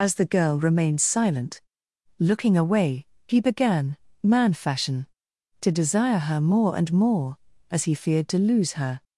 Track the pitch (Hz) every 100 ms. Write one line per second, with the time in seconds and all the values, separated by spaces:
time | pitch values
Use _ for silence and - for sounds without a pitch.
0 | 202 - 180 190 160 147 160 165 160 151
1 | - 226 220 135 120 - _ _ _ _
2 | _ _ 170 214 233 175 165 214 160 131
3 | - - - 240 254 226 247 170 139 147
4 | - - 202 247 233 165 - 135 - 131
5 | 131 _ _ _ _ _ 202 165 156 202
6 | 254 208 151 151 156 214 208 - 165 175
7 | 233 208 131 139 - - _ 170 - 151
8 | - 160 156 180 208 240 170 - 131 131
9 | _